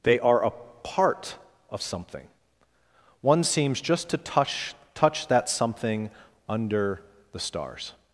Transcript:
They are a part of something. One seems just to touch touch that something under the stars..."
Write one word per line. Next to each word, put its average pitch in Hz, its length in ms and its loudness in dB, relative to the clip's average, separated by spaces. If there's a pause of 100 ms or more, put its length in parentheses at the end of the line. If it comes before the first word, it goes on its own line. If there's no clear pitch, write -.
They 120 160 6
are 120 260 4
a 110 60 2 (320)
part - 520 0 (340)
of 107 120 -10
something. 85 460 -10 (920)
One 156 220 4
seems 143 380 0
just - 300 -2
to 160 80 0
touch - 560 -2 (200)
touch - 340 2
that 123 220 4
something 110 600 -2 (380)
under 104 540 -2 (300)
the 90 80 -10
stars..." - 540 -8 (200)